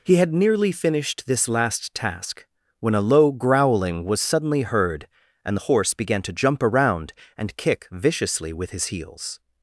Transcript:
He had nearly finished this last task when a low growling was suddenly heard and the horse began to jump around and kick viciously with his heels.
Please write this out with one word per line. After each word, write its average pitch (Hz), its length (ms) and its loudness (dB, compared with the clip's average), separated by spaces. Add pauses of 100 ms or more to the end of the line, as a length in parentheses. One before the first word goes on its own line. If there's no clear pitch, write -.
He 185 120 6
had 175 180 2
nearly 208 380 2
finished 151 560 -2
this 131 200 0
last 117 460 -2
task - 520 -8 (340)
when 110 160 0
a 104 60 2
low 143 300 6
growling 120 720 2
was 101 160 0
suddenly 151 440 -2
heard 90 440 -2 (380)
and 101 100 -2
the 98 140 -4
horse 110 260 2
began 101 300 -2
to 95 100 -10
jump 135 300 0
around 110 500 0 (240)
and 107 200 -6
kick - 340 -2
viciously 90 640 -2
with 87 180 -6
his 90 160 -8
heels. - 540 -10 (220)